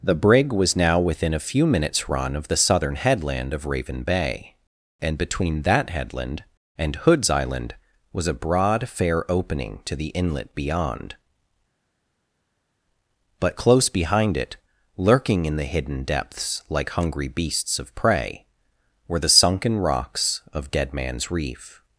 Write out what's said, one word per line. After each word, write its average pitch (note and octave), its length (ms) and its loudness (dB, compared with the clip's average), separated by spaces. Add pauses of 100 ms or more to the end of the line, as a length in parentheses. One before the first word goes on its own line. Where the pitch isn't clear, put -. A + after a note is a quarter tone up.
The F2+ 120 2
brig A2+ 360 6
was F#2+ 240 2
now E2+ 240 4
within E2 340 0
a D#2 140 -4
few D3+ 200 2
minutes' E2+ 420 0
run C2+ 260 -2
of D2 120 -6
the - 100 0
southern D#2 380 2
headland C#2+ 580 -2
of D2 140 -6
Raven C2 340 -4
Bay, D#2+ 540 -2 (440)
and D#2+ 160 -2
between D#2+ 460 -2
that G2+ 300 0
headland B1+ 520 -6 (320)
and D#2 200 -2
Hood's D#3 340 2
Island B1+ 460 -2 (360)
was F2 140 -4
a E2 80 0
broad, G2 560 0
fair E2+ 400 0
opening D2+ 560 -2
to - 100 -6
the D2+ 120 -4
inlet E2 480 -4
beyond; C#2+ 600 -4 (2250)
but - 160 0
close B2 340 4
behind G2+ 480 2
it, B1+ 200 -6 (420)
lurking G2 480 4
in D2+ 120 -2
the D2 60 -2
hidden C2+ 380 -4
depths - 680 -6
like C#2+ 220 -2
hungry C#2+ 380 -2
beasts - 500 -4
of - 160 -12
prey D#2 520 0 (600)
were E2+ 140 -2
the - 80 0
sunken F#2+ 500 4
rocks - 640 -2 (120)
of C#2 180 -6
Dead C#2 220 -2
Man's B1+ 360 -6
Reef. D#2 520 -6 (180)